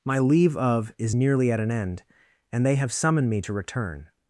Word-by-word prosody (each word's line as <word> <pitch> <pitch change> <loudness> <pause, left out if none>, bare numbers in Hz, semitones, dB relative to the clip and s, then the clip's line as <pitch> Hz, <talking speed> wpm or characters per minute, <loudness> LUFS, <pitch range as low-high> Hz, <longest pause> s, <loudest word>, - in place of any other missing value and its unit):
My 135 0 -1
leave 150 +4 +4
of 115 -3 0
is 115 0 -2
nearly 130 0 +2
at 115 - -1
an 110 +1 -2
end, 95 -6 -5 0.5
and 120 +2 0
they 135 +1 +3
have 135 -4 -1
summoned 155 -2 +2
me 105 -2 -1
to 105 - -7
return." 95 - -7
120 Hz, 210 wpm, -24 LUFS, 110-135 Hz, 0.5 s, leave